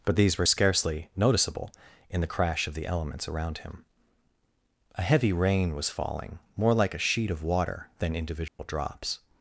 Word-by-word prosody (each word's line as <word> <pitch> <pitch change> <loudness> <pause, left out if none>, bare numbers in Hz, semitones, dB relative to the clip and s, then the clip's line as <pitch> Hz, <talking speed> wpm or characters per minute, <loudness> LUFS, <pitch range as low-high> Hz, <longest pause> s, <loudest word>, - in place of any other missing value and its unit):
But - - +1
these 100 -5 +5
were 90 - +2
scarcely 85 -4 +4
noticeable 110 0 +2 0.4
in 90 - -2
the 85 - -1
crash 85 -2 0
of 75 - -9
the 80 -1 -6
elements 85 -5 -4
around 80 0 -5
him. - - -15 1.1
A - - -5
heavy 120 -2 +4
rain 90 -2 +2
was 75 - -1
falling, - - -6 0.2
more 115 +3 +4
like 105 -4 +3
a - - -8
sheet 110 -4 +1
of 80 -2 -5
water 90 +1 -1
than 80 -2 -2
individual 80 -1 -7
drops. - - -5
90 Hz, 170 wpm, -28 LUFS, 80-95 Hz, 1.1 s, these